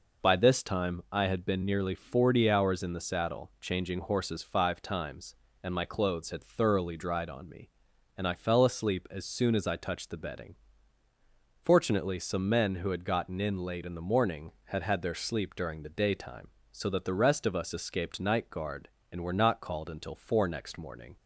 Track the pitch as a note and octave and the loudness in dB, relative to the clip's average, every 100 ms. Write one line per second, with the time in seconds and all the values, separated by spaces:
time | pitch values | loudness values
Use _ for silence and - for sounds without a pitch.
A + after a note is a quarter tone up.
0 | _ _ F#2+ F#2 A#2+ B2+ - F#2 F2+ F2 | _ _ 4 8 6 6 0 0 0 -2
1 | - G2+ F#2+ F#2 F#2 F#2+ G2 G2+ F#2+ F#2 | -4 0 2 0 0 0 0 0 0 -4
2 | - B2 B2 A#2+ A2 G2+ G2 F#2 F#2 E2+ | 0 4 6 6 6 6 4 0 -4 -6
3 | - F2+ E2+ D2+ D2 _ - F2+ F2+ F2+ | -4 -2 -2 -6 -12 _ -4 -2 -2 -4
4 | - G2 - E2+ - G2 F2 F2 - F#2+ | -2 -2 -2 -8 -2 2 2 0 -4 -4
5 | D2+ C2 - - _ _ F#2 F2 E2+ - | -4 -8 -16 -20 _ _ -6 -4 -4 0
6 | G2+ E2+ - E2+ - - A2 G2+ E2+ E2 | 0 0 -6 -10 -10 0 4 4 0 -6
7 | F2 E2+ E2 C2+ E2 - A#2 _ _ _ | -2 -2 -4 -10 -14 -16 -20 _ _ _
8 | _ - F#2+ F2 - A#2 B2+ - A2 F#2 | _ -4 -2 0 4 6 6 4 -4 -4
9 | - G2 - - B2 A2+ F#2 F2 - F2+ | -6 -10 -10 0 4 4 0 -4 -4 -6
10 | - E2 D2+ B1 A#1 - - _ _ _ | -8 -8 -8 -10 -14 -18 -20 _ _ _
11 | _ _ _ _ _ _ - F3 - G2+ | _ _ _ _ _ _ 6 6 6 0
12 | F2 F#2 - G2 F#2+ A#2 G#2 F#2 G2 F2+ | 0 -4 -2 0 2 2 2 0 -2 -4
13 | F2+ F2+ F2 F#2 G#2 F#2+ F2+ F2+ F2 E2+ | 0 -2 -2 -2 -2 -2 -4 -6 -8 -8
14 | F2 A#2+ A2 D#2 D#2+ _ - G2 F2 G2 | 0 2 2 0 -10 _ -6 -4 0 0
15 | F2 E2 - A2+ F#2 - E2+ D#2 D2+ D#2 | 0 -4 -4 -2 -2 -4 -6 -6 -10 0
16 | G#2 F#2+ - B1 - _ _ - G2+ F#2 | 0 0 -6 -14 -18 _ _ -6 -2 -2
17 | - F#2+ B2+ D3 A2 F2 E2 E2+ - F#2 | -2 2 4 4 0 -2 -4 -8 -4 -4
18 | E2 - G2 A2+ - E2+ D2+ C#2+ - _ | -4 -4 0 -2 -2 -8 -6 -8 -14 _
19 | _ F2 F2 F#2 A2+ - - D#2+ D#2+ D#2 | _ -6 -2 2 2 2 -6 -6 -6 -10
20 | D#2+ D#2 - A2 F#2+ D2 - - D2 A#1+ | -10 -12 0 2 2 -2 -8 -12 -12 -14
21 | A#1+ - | -16 -20